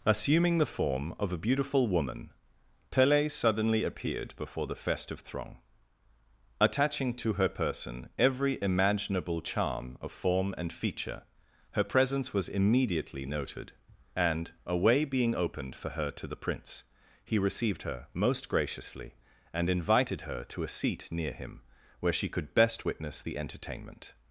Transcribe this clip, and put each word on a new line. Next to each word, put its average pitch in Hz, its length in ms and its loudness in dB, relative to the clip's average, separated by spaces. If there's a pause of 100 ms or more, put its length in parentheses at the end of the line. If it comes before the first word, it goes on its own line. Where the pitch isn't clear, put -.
Assuming 170 540 4
the 156 160 2
form 71 460 0
of 95 120 0
a 90 60 -2
beautiful 131 480 2
woman, 69 460 0 (580)
Pele 147 380 4
suddenly 110 560 2
appeared 71 520 -4
before 78 300 -4
the 69 100 -4
festive - 440 -4
throng. 55 380 -10 (1000)
Attaching 135 540 2
to 113 200 -2
her 98 140 4
person 67 720 -4
every 131 460 2
imaginable 95 760 2
charm 64 600 -4
of 73 100 -6
form 95 460 0
and 85 160 -4
feature, - 480 -4 (520)
her - 100 2
presence 131 500 0
was 95 160 0
immediately 98 760 2
noted; 69 460 -6 (420)
and, 82 380 0 (120)
a 90 100 -2
way 117 300 4
being 127 300 0
opened 78 400 -4
for - 140 -8
her 76 200 -2
to - 160 -8
the 71 160 -8
prince, - 420 -6 (400)
he 110 140 0
received 98 460 0
her 64 320 -6
most 117 340 0
graciously 71 680 -2 (360)
and 87 160 2
invited 92 540 2
her 64 220 -6
to - 180 -6
a 76 60 -2
seat - 420 -2
near 80 220 -2
him, 57 280 -10 (400)
where 87 140 2
she - 160 0
could 78 240 -4
best - 320 4
witness 78 360 -4
the 69 200 -6
entertainment. 57 720 -8 (180)